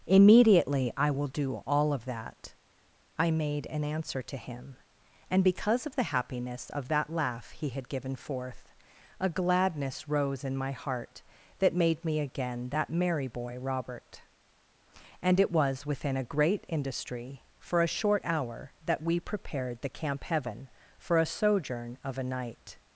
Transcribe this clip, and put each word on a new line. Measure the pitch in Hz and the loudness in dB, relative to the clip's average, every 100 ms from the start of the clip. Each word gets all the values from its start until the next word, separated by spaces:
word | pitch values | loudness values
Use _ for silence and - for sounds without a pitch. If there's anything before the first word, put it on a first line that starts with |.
| - | 8
"Immediately | 190 202 233 226 185 - 139 127 - | 10 12 12 10 6 6 0 0 0
I | 147 | 0
will | 139 143 | 0 -2
do | 147 135 113 113 | -2 -2 -4 0
all | 143 151 | 0 2
of | 139 | 0
that," | 117 117 113 - - - _ _ _ _ _ - | -4 -8 -8 -12 -20 -20 _ _ _ _ _ -2
I | 170 | 0
made | 160 151 147 139 | 0 0 -4 -4
an | 151 | -4
answer | 147 151 - 135 | -4 -4 -6 -8
to | - 127 | -8 -10
him | - 120 131 131 _ _ _ _ - | -10 -12 -12 -18 _ _ _ _ 0
and | 185 | 2
because | 185 180 - 247 | 2 2 0 0
of | 285 | -2
the | - 185 | -4 -2
happiness | 139 - 123 123 123 - | -2 -2 -6 -6 -8 -8
of | 147 127 | -8 -2
that | 151 147 | -2 -2
laugh | 165 135 117 - | -2 -2 -4 -12
he | - 147 | -8 -6
had | 127 123 | -6 -6
given | 135 131 131 | -6 -6 -8
forth, | - 127 127 - - - - - - - | -6 -6 -6 -12 -16 -20 -20 -20 -20 -6
a | 185 | -4
gladness | 165 175 180 190 160 135 - - | 0 2 2 2 0 -6 -6 -2
rose | 147 139 135 | 0 0 -2
in | 139 135 | -4 -2
my | 135 | -4
heart | 131 - 127 - - - - - - | -6 -4 -6 -6 -16 -20 -20 -20 0
that | 190 | 2
made | 185 170 160 | 4 2 2
me | 165 151 | -2 -2
again | 143 - 123 123 123 | -2 -4 -4 -4 -4
that | 151 - | -4 -2
merry | 165 180 160 131 | 0 0 0 -4
boy | 123 120 123 | -6 -8 -6
Robert. | 131 131 127 120 _ - - _ _ _ _ _ _ - - - | -4 -4 -6 -12 _ -20 -20 _ _ _ _ _ _ -20 -20 -4
And | 180 185 | 2 4
it | 196 | 4
was | 165 139 135 | 2 2 0
within | 147 143 143 135 | -4 -4 -2 -2
a | |
great | 127 151 151 208 - | -2 2 2 2 -2
industry | 156 135 - - 123 123 139 - _ | -4 -2 -6 -8 -8 -10 -14 -18 _
for | - 170 | -2 2
a | 170 | 2
short | - 208 208 | 0 0 0
hour | - 160 120 117 131 _ | 0 -2 -2 -8 -14 _
that | 156 160 | -4 -2
we | 165 170 | 0 0
prepared | - 208 - 143 127 120 | -2 -6 -4 -4 -4 -4
the | 135 | -8
Camp | - 151 139 | -4 -4 -4
Heaven | - 160 120 107 131 - - - | -2 -2 -2 -8 -14 -20 -20 -20
for | - 165 | 0 2
a | |
sojourn | 165 - 214 202 - 120 120 123 | 2 0 2 2 -2 -6 -6 -8
of | 139 127 | -8 -4
a | |
night. | 127 127 123 - - - _ | -4 -4 -6 -10 -18 -20 _